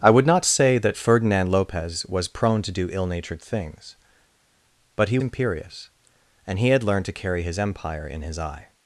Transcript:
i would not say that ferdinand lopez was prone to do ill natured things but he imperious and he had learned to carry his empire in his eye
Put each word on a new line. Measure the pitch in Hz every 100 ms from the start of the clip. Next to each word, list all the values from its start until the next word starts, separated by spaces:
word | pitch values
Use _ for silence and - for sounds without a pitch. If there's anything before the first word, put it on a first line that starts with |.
i | 107
would | 120
not | 139 180
say | - - 135 123
that | 104 -
ferdinand | - 117 113 98 92
lopez | 95 95 90 85 82 -
was | 92 87
prone | - 117 110
to | 98
do | 92 90
ill | 92
natured | 92 87 - 85
things | - 110 80 - - - _ _ _ _ _ _ _ _ _ -
but | 104
he | 127
imperious | 131 - 123 80 90 - - _ _ _ _ _
and | - 95
he | 123
had | 131
learned | 107 98
to | 92
carry | - 95 87
his | 85 87
empire | 104 92 82 78 76
in | 76
his | 78 80
eye | 78 76 - _